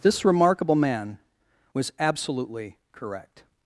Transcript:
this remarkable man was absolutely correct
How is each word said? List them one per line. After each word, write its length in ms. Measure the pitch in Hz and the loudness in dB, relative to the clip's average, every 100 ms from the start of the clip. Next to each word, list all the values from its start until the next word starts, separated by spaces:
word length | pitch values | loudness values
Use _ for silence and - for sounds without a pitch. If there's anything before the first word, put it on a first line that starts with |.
this 240 | 190 - | 2 4
remarkable 500 | 202 175 175 185 160 | 2 4 4 2 0
man 440 | 151 143 117 104 107 _ _ _ _ _ | 2 2 -2 -6 -14 _ _ _ _ _
was 180 | 135 131 - | -6 -6 -2
absolutely 760 | 156 156 - 131 120 113 107 - _ | -2 -2 -6 -6 -6 -10 -12 -16 _
correct 500 | - 110 98 - - _ _ | -16 -12 -12 -14 -20 _ _